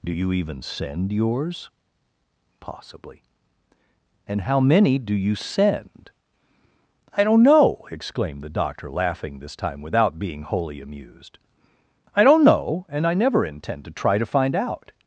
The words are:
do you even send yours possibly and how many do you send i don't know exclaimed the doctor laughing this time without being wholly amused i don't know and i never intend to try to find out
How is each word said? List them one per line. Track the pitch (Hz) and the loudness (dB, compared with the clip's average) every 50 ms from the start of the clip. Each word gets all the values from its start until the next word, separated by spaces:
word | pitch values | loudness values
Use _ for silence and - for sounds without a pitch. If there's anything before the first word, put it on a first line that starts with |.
| - | -4
do | - | -4
you | 85 85 92 92 | -4 -2 -2 0
even | 92 92 85 78 71 67 | 0 -2 -2 -4 -8 -12
send | - - - - 92 69 73 82 92 98 | -12 -12 -8 -8 -8 -6 -4 -4 -4 -2
yours | 104 107 110 113 117 127 151 175 175 - - - _ _ _ _ _ _ _ _ _ _ _ _ _ _ _ _ _ _ | 0 0 0 0 -2 -2 -4 -6 -8 -10 -16 -20 _ _ _ _ _ _ _ _ _ _ _ _ _ _ _ _ _ _
possibly | - - - - - - - - - - 65 _ _ _ _ _ _ _ _ _ _ _ _ _ _ _ _ _ _ _ _ _ _ | -14 -14 -14 -14 -18 -20 -20 -18 -18 -20 -20 _ _ _ _ _ _ _ _ _ _ _ _ _ _ _ _ _ _ _ _ _ _
and | - 104 101 | -6 -6 -4
how | 90 120 135 139 | -2 0 2 2
many | 131 135 151 196 214 143 127 139 | 4 4 6 6 6 4 2 0
do | 120 101 104 | 0 -2 -2
you | 101 95 104 107 | 0 2 0 0
send | - - - - - 202 208 165 - - - _ - - - _ _ _ _ _ _ _ _ _ _ _ _ _ _ _ _ _ _ _ _ - | -2 -6 -6 0 2 2 2 2 -2 -8 -14 _ -20 -20 -20 _ _ _ _ _ _ _ _ _ _ _ _ _ _ _ _ _ _ _ _ -2
i | - 202 | 0 2
don't | 214 220 226 | 4 6 6
know | 233 269 302 311 269 104 - - - - | 8 8 8 6 6 4 2 -4 -12 -14
exclaimed | - 78 - - - - 104 80 71 71 | -12 -12 -12 -8 -4 -4 -4 -4 -6 -10
the | 71 78 | -12 -6
doctor | 82 95 85 76 73 - - 69 | -2 -2 -2 -2 -4 -10 -12 -8
laughing | 67 85 92 90 82 - - 76 71 69 | -4 -2 -2 -2 -2 -4 -10 -10 -10 -12
this | 71 73 - | -14 -14 -10
time | - 90 82 71 73 | -8 -6 -6 -6 -8
without | 73 78 80 113 113 95 82 82 | -8 -2 0 0 0 0 0 -4
being | 101 90 76 73 | -8 -6 -6 -10
wholly | 76 - 113 92 85 78 73 69 | -6 -4 -4 -4 -4 -6 -10 -12
amused | 67 71 73 71 67 60 - - - - _ _ _ _ _ _ _ _ _ _ _ _ _ _ _ _ _ | -12 -12 -14 -14 -14 -16 -20 -20 -20 -20 _ _ _ _ _ _ _ _ _ _ _ _ _ _ _ _ _
i | 196 | 4
don't | 214 262 302 320 311 | 6 6 6 8 8
know | 208 110 78 71 90 147 180 180 _ | 6 6 4 0 -4 -6 -6 -6 _
and | 143 147 160 | -4 -2 0
i | 170 175 | 0 0
never | 185 226 269 240 139 98 | 2 0 2 2 0 0
intend | 80 76 76 - - 87 71 69 | -2 -6 -10 -8 -8 -10 -8 -10
to | 82 | -14
try | 76 - - 110 98 104 | -12 -2 0 2 2 2
to | 113 | 0
find | - - 139 131 135 139 | 0 0 0 0 2 0
out | 185 240 240 226 - _ - _ _ _ | -2 -2 -4 -8 -10 _ -20 _ _ _